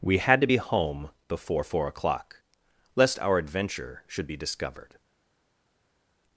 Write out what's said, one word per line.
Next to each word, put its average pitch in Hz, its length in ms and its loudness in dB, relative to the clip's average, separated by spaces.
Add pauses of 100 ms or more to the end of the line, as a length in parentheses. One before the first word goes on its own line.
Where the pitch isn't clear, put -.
We 95 140 4
had 131 240 4
to 139 80 4
be 127 140 4
home 76 500 -2 (180)
before 80 380 -2
four 76 240 -2
o'clock - 480 -4 (600)
lest 131 220 4
our 95 200 2
adventure 78 680 -6
should 78 220 -6
be 73 100 -8
discovered. - 640 -10 (1400)